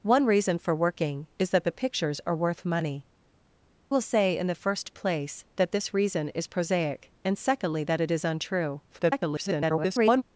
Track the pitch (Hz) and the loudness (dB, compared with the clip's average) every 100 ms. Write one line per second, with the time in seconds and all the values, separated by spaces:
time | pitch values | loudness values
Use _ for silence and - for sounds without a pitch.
0 | 202 254 254 208 196 170 - 156 170 - | 4 4 6 4 2 -2 0 0 0 0
1 | 151 143 147 - 185 180 170 - 254 - | -4 -4 -12 -4 0 2 0 -4 -4 -2
2 | 151 147 - 165 170 170 175 170 160 139 | -2 -2 -4 0 -2 -2 -2 -2 -2 -6
3 | - _ _ _ _ _ _ _ _ 269 | -12 _ _ _ _ _ _ _ _ -2
4 | - 226 190 170 180 170 196 202 - - | 2 2 2 2 -2 -2 -4 -4 -8 -6
5 | 196 160 143 - - - 180 202 - 196 | -4 -2 -4 -10 -14 -2 0 0 -2 0
6 | 202 185 151 - 165 - 165 180 156 135 | 0 0 -4 -6 -4 -4 0 0 0 -4
7 | - _ 190 196 - 269 170 156 151 160 | -14 _ -4 -2 0 0 -2 -2 -2 0
8 | 160 165 165 160 - 185 156 143 _ - | 0 0 -2 -4 -4 -2 -2 -6 _ -2
9 | 170 277 160 147 202 156 160 160 156 240 | 0 0 -2 -4 -2 0 2 2 0 2
10 | 220 262 - | 4 4 0